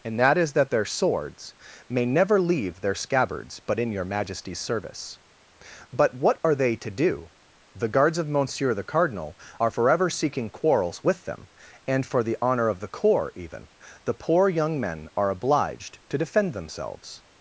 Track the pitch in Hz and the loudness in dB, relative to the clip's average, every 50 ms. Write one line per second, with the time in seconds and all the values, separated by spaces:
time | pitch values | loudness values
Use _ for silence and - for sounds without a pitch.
0 | _ 117 113 113 123 135 151 180 170 147 - 156 135 - 127 113 104 - - - | _ -6 0 4 4 4 4 4 2 2 2 0 2 2 2 0 0 -2 -2 0
1 | 190 175 113 80 73 71 - - - - - _ - - - - - _ 123 127 | 0 0 0 0 -4 -6 -12 -14 -20 -20 -20 _ -20 -20 -20 -20 -12 _ -2 0
2 | 120 120 127 160 190 185 214 196 180 170 175 147 104 90 85 - - 101 98 - | 0 2 4 2 4 4 4 2 4 2 2 0 0 -4 -6 -2 -2 -2 -2 -2
3 | - - 131 131 123 92 80 69 57 62 - - _ - 107 107 120 117 107 95 | -4 0 2 2 2 2 -2 -8 -8 -12 -16 -12 _ -2 0 0 0 -2 -2 -4
4 | 90 92 101 104 104 95 92 - - 98 87 - - - 120 107 87 - - - | -4 -2 -2 -4 -4 -4 -6 -10 -8 -10 -10 -8 -4 -4 -4 -4 -4 -8 -14 -14
5 | - - - - _ _ _ _ _ _ _ _ - - - - - _ - 123 | -14 -14 -16 -18 _ _ _ _ _ _ _ _ -20 -20 -20 -20 -18 _ 0 2
6 | 147 135 - 127 143 208 262 - - 165 151 127 135 123 113 113 - 113 95 101 | 2 2 2 2 2 2 2 2 2 0 2 2 2 0 0 -2 -6 -10 -4 0
7 | 151 180 80 69 82 - _ _ _ _ _ _ _ _ _ 98 117 110 107 135 | 0 0 0 -2 -8 -18 _ _ _ _ _ _ _ _ _ -4 -4 0 4 4
8 | 143 165 160 175 165 147 147 143 139 131 - - 139 131 113 98 - - - 160 | 4 4 2 -2 -4 0 0 0 0 0 -2 -2 0 0 0 -2 -4 -2 0 2
9 | 180 156 110 90 80 76 - _ - - - - 117 113 - 123 117 127 156 170 | 2 2 -2 -6 -8 -10 -12 _ -20 -20 -4 -2 -2 0 2 4 4 4 4 4
10 | 185 170 - - - 147 - 135 117 104 - - - 160 139 110 92 87 - - | 2 -2 0 -2 -4 -2 -2 -4 -6 -6 -8 -2 2 4 4 4 2 0 -4 0
11 | - 156 190 - - - 62 - - - _ - - - - - _ - 135 135 | 0 0 0 0 -6 -10 -10 -10 -14 -20 _ -20 -20 -20 -20 -12 _ -2 0 0
12 | 131 - - 127 110 113 113 - 120 127 127 123 117 110 101 87 104 95 - - | 0 0 0 0 2 0 -2 0 0 0 2 2 2 0 0 -2 -8 -12 -8 0
13 | - 214 202 131 80 - - 90 90 82 - 53 - _ _ _ - - - - | 2 2 4 2 0 -4 -8 -10 -12 -12 -12 -16 -16 _ _ _ -20 -20 -20 -8
14 | _ - 113 - - - 160 175 196 196 170 160 151 156 160 143 110 90 80 78 | _ -6 -6 -4 0 2 4 4 4 4 2 0 0 0 0 -2 -2 -4 -4 -8
15 | 78 78 _ 101 101 98 98 92 123 131 147 139 101 78 62 60 - - - - | -12 -6 _ 0 0 0 0 0 0 2 2 2 2 -2 -4 -10 -14 -18 -18 -20
16 | _ _ - 135 160 - - 214 208 180 120 98 85 80 - - 69 55 50 - | _ _ -4 -4 -4 0 0 0 0 0 -4 -8 -10 -10 -10 -10 -8 -10 -10 -14
17 | - - - - _ _ _ _ | -16 -20 -20 -20 _ _ _ _